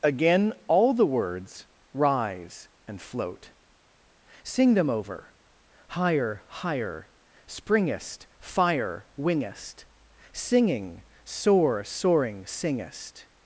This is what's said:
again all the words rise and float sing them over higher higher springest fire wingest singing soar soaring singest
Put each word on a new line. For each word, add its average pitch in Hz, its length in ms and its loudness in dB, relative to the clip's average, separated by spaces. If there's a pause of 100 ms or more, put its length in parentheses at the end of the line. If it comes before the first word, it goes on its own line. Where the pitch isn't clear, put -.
again 165 500 4 (140)
all 220 260 4
the 233 120 6
words 95 600 -4 (260)
rise 117 760 -2 (180)
and 101 120 -10
float - 520 -8 (920)
sing 254 300 2
them 175 160 2
over 101 460 -6 (540)
higher 143 580 -2
higher 113 640 -6 (360)
springest - 800 -2 (140)
fire 127 680 -2 (100)
wingest 143 680 -4 (500)
singing 139 680 0 (200)
soar 156 600 2
soaring 123 600 0
singest - 800 -8 (200)